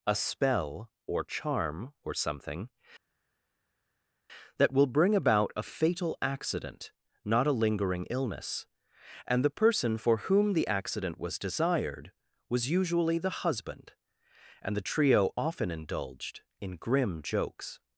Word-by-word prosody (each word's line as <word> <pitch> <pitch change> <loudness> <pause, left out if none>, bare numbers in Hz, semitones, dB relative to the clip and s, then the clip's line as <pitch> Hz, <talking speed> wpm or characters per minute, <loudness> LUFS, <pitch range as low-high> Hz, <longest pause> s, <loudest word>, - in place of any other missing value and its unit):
"A 105 - +3
spell, 110 - 0
or - - -1
charm, 85 - -3
or - - -6
something, 75 - -4 1.9
that - - +5
will 140 +1 +6
bring 160 - +4
about 105 - +4
a 105 - -3
fatal 170 +1 -1
accident 135 0 -4 0.3
not 115 +6 +3
a - - +5
lingering 100 -7 0
illness" 125 -4 -4 0.6
and 125 +1 +2
the 145 0 +1
person 170 - +4
for 115 +6 +1
whom 205 +1 +5
the 165 - +1
accident 100 -4 -2
was - - -4
desired, - - -1 0.4
was 125 +2 0
usually 170 -2 +2
the 190 +2 -3
husband. 145 - -4 0.7
And 105 - -3
the 105 - -3
trio 135 -10 +4
often 155 - -1
indulged 80 -5 -7 0.2
in 95 -2 -7
grim 115 -4 0
jokes. - - -4
120 Hz, 125 wpm, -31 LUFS, 100-155 Hz, 1.9 s, will